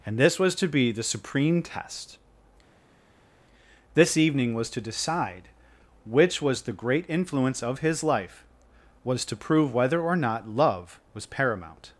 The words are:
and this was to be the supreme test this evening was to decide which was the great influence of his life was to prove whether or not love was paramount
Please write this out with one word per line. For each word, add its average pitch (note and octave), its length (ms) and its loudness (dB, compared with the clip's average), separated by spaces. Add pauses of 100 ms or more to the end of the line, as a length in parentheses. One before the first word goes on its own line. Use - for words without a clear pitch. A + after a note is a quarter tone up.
and G#2+ 120 -4
this D3 220 4
was F#3 160 2
to F#3+ 120 -2
be C3+ 240 2
the A2+ 120 -6
supreme D3+ 580 0
test - 560 -12 (1800)
this D#3+ 220 6
evening C#3 380 2
was A2+ 180 -2
to B2 100 -6
decide A2 680 -4 (560)
which C#3+ 360 4
was C#3 200 0
the - 100 -8
great B2 380 -2
influence C#3+ 520 -2
of B2+ 180 -4
his D#3+ 240 -2
life A#2+ 420 -2 (580)
was B2 220 -2
to - 100 -8
prove D3+ 400 2
whether C3 260 2
or E3+ 160 0
not A2+ 320 -2
love G#2+ 520 -2 (140)
was G#2+ 120 -12
paramount F#2 640 -4 (100)